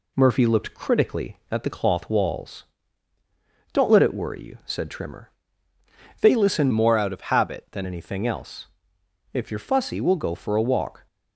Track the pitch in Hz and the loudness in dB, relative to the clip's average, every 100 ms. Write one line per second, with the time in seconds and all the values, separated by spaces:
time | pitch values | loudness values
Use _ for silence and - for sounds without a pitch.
0 | _ - 131 120 117 110 - - - 233 | _ 2 4 4 2 2 0 -10 -2 0
1 | 131 82 64 - _ 117 135 - 110 87 | 0 -4 -8 -12 _ -6 -6 -2 0 0
2 | - 107 90 80 - - _ _ _ _ | 0 0 0 -4 -10 -18 _ _ _ _
3 | _ _ _ _ _ _ _ 285 240 214 | _ _ _ _ _ _ _ -2 4 4
4 | 139 104 80 50 55 - - - 80 - | 4 0 -6 -8 -14 -18 -10 -8 -8 -8
5 | 80 53 - _ _ _ _ _ _ _ | -10 -12 -18 _ _ _ _ _ _ _
6 | - - 220 247 202 - 139 110 113 110 | -20 2 4 4 2 2 0 2 2 2
7 | 101 92 - 127 95 67 _ 104 95 87 | 0 -4 0 0 0 -6 _ -8 -6 -8
8 | - 98 117 80 - - - _ _ _ | -8 -4 -4 -4 -10 -20 -20 _ _ _
9 | _ _ _ 131 - 107 - 262 - 92 | _ _ _ -8 -6 -8 0 -2 0 -4
10 | 139 185 85 85 - 104 120 120 76 - | 0 0 -2 -4 -2 0 0 0 -2 -10
11 | _ _ _ | _ _ _